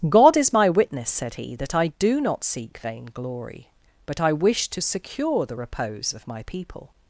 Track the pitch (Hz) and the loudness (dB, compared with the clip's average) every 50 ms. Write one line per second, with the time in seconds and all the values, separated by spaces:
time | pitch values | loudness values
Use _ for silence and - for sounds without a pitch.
0 | - 156 165 220 247 311 320 311 277 - - 220 208 185 165 190 220 - - 131 | 0 6 8 8 8 8 8 6 0 4 4 4 4 6 6 4 2 2 -2 -6
1 | 117 - - - 131 117 - - 117 120 123 120 135 - - 165 170 165 - _ | -6 -6 -6 -6 -8 -8 -8 -8 -10 -10 -8 -8 -8 -2 0 0 0 0 -2 _
2 | 196 214 254 294 285 208 131 - - - - 135 113 110 _ - - 113 113 117 | 0 2 2 2 0 -2 -2 -4 -6 -8 -8 -8 -10 -12 _ -10 -10 -10 -10 -10
3 | 120 117 113 120 127 131 123 123 117 113 - - 123 _ _ _ _ _ _ _ | -14 -14 -12 -10 -8 -8 -8 -8 -10 -12 -14 -16 -20 _ _ _ _ _ _ _
4 | _ - 190 - 165 160 156 151 175 214 240 - - - - 185 - - - 190 | _ -8 -4 0 2 2 2 4 4 4 4 2 -4 -6 -6 -6 -6 -4 -4 -6
5 | - - - - 285 330 302 220 143 - 120 123 120 - - - 127 107 107 104 | -8 -8 -6 -4 -2 0 0 0 -2 -2 -6 -8 -8 -8 -6 -6 -4 -6 -6 -6
6 | - - - 107 - - 117 110 110 - - 185 175 - - - 139 - _ _ | -6 -6 -6 -6 -10 -10 -10 -10 -10 -8 -10 -10 -10 -10 -14 -16 -16 -18 _ _
7 | _ | _